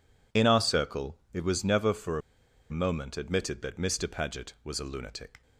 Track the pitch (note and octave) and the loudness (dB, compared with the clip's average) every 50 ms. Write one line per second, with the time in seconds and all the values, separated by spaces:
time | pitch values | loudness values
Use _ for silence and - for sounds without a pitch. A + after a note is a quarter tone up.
0 | _ _ _ _ _ _ _ A2 A2 A#2 A2+ A2+ - - - E2 C#2+ - - C#2+ | _ _ _ _ _ _ _ 4 6 8 6 6 4 4 2 2 0 0 -4 -6
1 | C#2 C#2+ - _ _ _ - F#2 E2+ F#2 F#2 E2+ - G2 G#2 G#2 G#2+ A2 G2+ - | -6 -6 -10 _ _ _ -8 -2 0 0 0 0 2 4 4 4 4 2 0 2
2 | - F2+ D#2+ D2+ - _ _ _ _ _ _ _ _ _ D2+ D#2+ F2+ F#2 E2+ D#2 | -4 -4 -4 -4 -6 _ _ _ _ _ _ _ _ _ -2 0 0 0 0 -2
3 | C#2 C2+ - D2+ C#2+ - F2 F#2+ - - C#2+ C#2+ C2+ C2 - D#2 F2 F#2 - - | -4 -6 -8 -8 -4 0 0 0 0 -2 -8 -6 -8 -10 -6 -4 -2 -2 -2 -2
4 | - D#2 - - D#2 C#2+ - B1+ B1+ - - _ _ D2+ D2 D2 C#2+ C2+ C2+ C2+ | -4 -6 -4 -4 -4 -4 -4 -10 -12 -14 -18 _ _ -10 -8 -8 -8 -8 -8 -8
5 | A#1+ G#1 - - - - - _ _ _ _ | -10 -10 -14 -14 -16 -16 -20 _ _ _ _